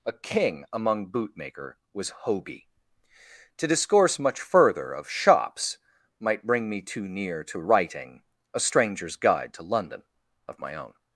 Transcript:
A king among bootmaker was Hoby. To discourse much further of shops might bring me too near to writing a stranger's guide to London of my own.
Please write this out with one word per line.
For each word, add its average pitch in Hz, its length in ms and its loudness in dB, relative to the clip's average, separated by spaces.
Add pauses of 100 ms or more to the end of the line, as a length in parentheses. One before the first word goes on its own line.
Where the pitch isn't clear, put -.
A 117 100 -6
king 104 600 -4
among 107 380 -2
bootmaker 73 600 -8 (200)
was 98 160 -8 (160)
Hoby. 90 400 -4 (920)
To 160 100 -2
discourse 170 500 4
much 139 240 0
further 85 520 4
of 71 140 -10
shops - 680 2 (420)
might 110 260 -2
bring 117 220 0
me 104 140 -4
too 98 260 -10
near 92 360 -6
to - 160 -10
writing 80 640 0 (300)
a 120 60 -2
stranger's 101 560 0
guide 73 380 2
to - 100 -16
London 101 380 -4 (460)
of - 100 -14
my 69 160 -10
own. 65 200 -12 (220)